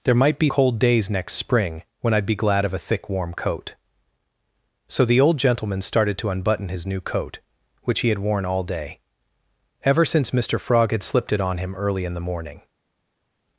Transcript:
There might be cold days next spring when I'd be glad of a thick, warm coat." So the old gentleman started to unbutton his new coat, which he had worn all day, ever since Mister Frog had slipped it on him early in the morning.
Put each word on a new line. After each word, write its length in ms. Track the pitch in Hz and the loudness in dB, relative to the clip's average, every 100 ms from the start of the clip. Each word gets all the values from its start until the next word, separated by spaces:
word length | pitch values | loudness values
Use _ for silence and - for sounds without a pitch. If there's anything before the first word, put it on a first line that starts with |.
There 120 | - | 4
might 240 | 120 139 156 | 4 4 2
be 100 | 151 | 2
cold 320 | - 131 113 | 4 2 4
days 280 | 123 120 101 | 4 4 2
next 260 | 98 - | -2 0
spring 500 | - - 120 92 80 - _ | -2 2 0 0 -6 -14 _
when 120 | 117 | 0
I'd 120 | 107 | 0
be 100 | 101 | 0
glad 300 | 104 107 101 | 0 2 2
of 80 | 98 | 0
a 60 | 92 | -4
thick, 320 | - 104 - | -2 -4 -2
warm 220 | 95 87 | -4 -4
coat." 420 | 85 98 85 - - _ _ _ _ _ _ _ _ _ _ _ | -4 -4 -4 -8 -20 _ _ _ _ _ _ _ _ _ _ _
So 180 | - | 0
the 160 | 120 120 | 2 4
old 160 | 147 156 | 4 4
gentleman 460 | 127 120 107 98 | 0 0 -2 -2
started 340 | - 117 104 101 | 0 0 0 -2
to 120 | 104 | -4
unbutton 380 | 95 92 107 95 | -2 -2 -2 -4
his 180 | 90 90 | -6 -4
new 120 | 95 | -6
coat, 400 | - 104 73 - _ _ _ _ | -4 -4 -6 -12 _ _ _ _
which 160 | - 113 | -4 -2
he 100 | 120 | 0
had 100 | 101 | 0
worn 240 | 101 101 | -2 -2
all 200 | 92 92 | -2 -4
day, 380 | 92 87 76 - _ _ _ _ _ _ _ _ | -4 -6 -8 -14 _ _ _ _ _ _ _ _
ever 200 | 139 139 | 0 2
since 300 | 165 156 127 | 2 2 2
Mister 240 | 127 - 117 | 0 0 -2
Frog 340 | - 117 113 | 2 2 2
had 120 | 110 | 0
slipped 280 | - 127 - | 2 0 0
it 100 | 101 | -2
on 180 | 92 90 | 0 -2
him 160 | 92 | -6
early 300 | 92 101 95 | -4 -2 -2
in 100 | 90 | -4
the 60 | 87 | -4
morning. 420 | 87 87 80 71 _ _ _ _ _ _ _ _ _ | -4 -6 -8 -14 _ _ _ _ _ _ _ _ _